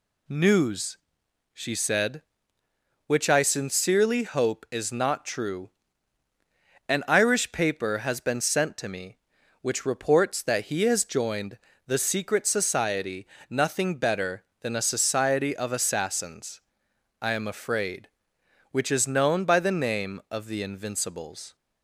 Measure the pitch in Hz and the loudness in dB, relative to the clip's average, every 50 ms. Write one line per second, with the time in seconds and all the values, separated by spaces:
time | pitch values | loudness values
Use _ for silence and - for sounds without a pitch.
0 | _ _ _ _ _ - 143 147 170 196 208 190 147 117 98 90 - - - _ | _ _ _ _ _ -8 -2 4 6 6 6 6 4 2 -2 -4 -8 -8 -10 _
1 | _ _ _ _ _ _ _ _ _ _ _ - - 123 110 - - - 107 104 | _ _ _ _ _ _ _ _ _ _ _ -12 -8 -6 -4 -4 0 0 2 2
2 | 104 113 131 156 _ _ _ _ _ _ _ _ _ _ _ _ _ _ _ _ | 0 0 -4 -10 _ _ _ _ _ _ _ _ _ _ _ _ _ _ _ _
3 | _ - 147 151 - - 147 143 139 - - 143 135 135 - - - 180 185 196 | _ 2 2 2 4 6 4 6 6 4 0 0 -2 0 -2 0 2 4 4 4
4 | 214 220 240 240 226 - - 143 120 113 110 _ - _ - 117 110 - 123 120 | 4 4 2 0 -2 -2 0 2 2 2 2 _ -10 _ -6 -6 -6 -4 -2 -2
5 | 127 135 147 - _ - - 135 117 101 95 92 92 - _ _ _ _ _ _ | 0 0 -2 -4 _ -10 -6 -4 -4 -4 -4 -6 -10 -14 _ _ _ _ _ _
6 | _ _ _ _ _ _ _ _ _ _ _ _ _ _ _ _ _ - 139 143 | _ _ _ _ _ _ _ _ _ _ _ _ _ _ _ _ _ -2 -2 -2
7 | 135 - 151 185 214 240 247 226 - - - - 170 156 147 - 120 107 107 107 | 2 4 4 4 6 4 2 0 0 -4 -2 0 0 0 0 -2 -4 -2 -2 -2
8 | 117 135 123 123 _ 127 123 123 - - - 151 151 - - - - 104 95 92 | -2 -4 -4 -2 _ -2 -2 0 -2 0 2 0 0 0 -4 -10 -10 -10 -10 -10
9 | 92 95 - _ _ _ _ _ _ _ _ _ - 127 123 - - 135 123 - | -12 -14 -18 _ _ _ _ _ _ _ _ _ -4 -4 -4 -2 -2 -2 -2 -2
10 | - - 147 165 190 - - - - - 117 104 107 - 147 160 208 233 240 214 | 2 4 6 6 6 2 -2 -6 -2 0 -2 -2 -2 -4 -2 2 2 2 2 2
11 | - - - 139 117 113 107 104 101 98 - _ _ _ _ _ _ - 127 135 | 0 0 0 -2 0 0 -2 -4 -6 -8 -12 _ _ _ _ _ _ -2 0 0
12 | - - - 196 185 - 214 196 - - - 208 196 - - 139 117 107 101 98 | 0 0 -2 -2 0 0 0 0 2 0 0 0 0 0 0 0 0 0 0 -2
13 | 95 98 92 92 101 _ - - - _ 120 131 147 165 - - 185 185 175 127 | -4 -6 -8 -10 -12 _ -20 -20 -16 _ 0 0 0 0 0 -2 -2 -2 -2 0
14 | 131 120 107 101 95 92 92 95 _ _ _ _ - 120 117 117 117 - 127 120 | 0 0 0 0 -2 -4 -4 -8 _ _ _ _ -8 -6 -4 -2 -2 -2 0 0
15 | - - - 135 135 135 135 139 139 143 139 - 123 123 123 123 - - - 107 | 0 0 2 2 2 2 2 2 0 -2 -2 -4 -4 -4 -2 -2 -2 0 0 0
16 | 98 95 - - - 87 80 82 - - - - _ _ _ _ _ _ _ _ | -2 -2 -4 -6 -6 -8 -14 -16 -16 -16 -18 -18 _ _ _ _ _ _ _ _
17 | _ _ _ _ 110 113 113 110 107 104 98 - - - 117 110 101 92 90 - | _ _ _ _ -4 -4 -2 -2 -4 -6 -8 -8 -4 -2 -2 -2 -2 -4 -6 -10
18 | - _ _ _ _ _ _ _ _ _ _ _ _ _ - 135 131 - 143 131 | -14 _ _ _ _ _ _ _ _ _ _ _ _ _ -2 -2 0 2 0 0
19 | - 135 135 135 139 147 165 185 190 170 175 180 170 196 190 170 139 117 110 104 | 0 2 2 2 4 4 2 2 4 4 4 4 4 2 0 0 0 0 0 -2
20 | 98 98 98 95 - _ - 110 104 110 110 104 101 98 98 95 104 107 101 - | -2 -6 -8 -10 -10 _ -8 -8 -6 -6 -4 -4 -4 -4 -6 -8 -8 -6 -4 -4
21 | - 104 87 87 80 73 - - - - _ _ _ _ _ _ | -6 -6 -6 -10 -12 -12 -12 -16 -18 -18 _ _ _ _ _ _